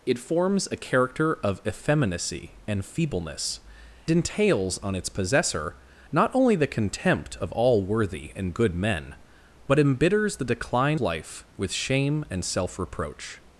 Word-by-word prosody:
It 125 - +1
forms 180 +8 +1
a - - -3
character 130 +5 +1
of 100 -2 -3
effeminacy 105 -5 -1
and 105 -2 -3
feebleness, 90 - -3 0.5
entails 170 - +2
on 100 -1 -5
its 90 - -3
possessor, 90 -9 0 0.3
not 165 - +3
only 255 -4 +6
the 145 -7 +3
contempt 110 -7 -1
of - - -7
all 115 -4 +4
worthy 105 -1 -2
and 90 -4 -5
good 115 -5 +2
men, 85 - -2 0.5
but 140 +2 +4
embitters 165 +10 +4
the 135 - -4
decline 125 +5 +1
life 80 - -4
with - - -4
shame 140 +3 +1
and 90 -2 -5
self 90 -1 -2
reproach. - - -8
120 Hz, 140 wpm, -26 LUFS, 95-155 Hz, 0.5 s, only